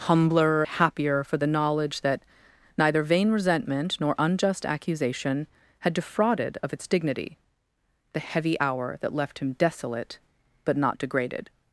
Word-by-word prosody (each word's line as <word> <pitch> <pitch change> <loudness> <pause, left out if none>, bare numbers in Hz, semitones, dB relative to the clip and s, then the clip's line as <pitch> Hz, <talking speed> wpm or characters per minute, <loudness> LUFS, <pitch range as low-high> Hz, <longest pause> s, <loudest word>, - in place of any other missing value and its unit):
Humbler 160 -2 +5
happier 150 -4 +2
for 160 +3 -2
the 145 0 0
knowledge 150 -1 0
that 135 -2 0 0.5
neither 155 0 +4
vain 175 +7 +4
resentment 180 -6 +1
nor 150 -2 +1
unjust 185 +4 +1
accusation 145 -2 -2 0.3
had 175 - +1
defrauded 215 +6 0
of 140 +1 -5
its 155 - -8
dignity, 160 -9 -1 0.7
the 155 - -2
heavy 165 0 -1
hour 130 -3 -1
that - - -3
left 145 -1 -3
him 135 -1 -3
desolate 125 -6 -2 0.5
but 145 -2 +1
not 135 -3 +1
degraded. 130 -2 -3
150 Hz, 140 wpm, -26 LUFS, 140-165 Hz, 0.7 s, Humbler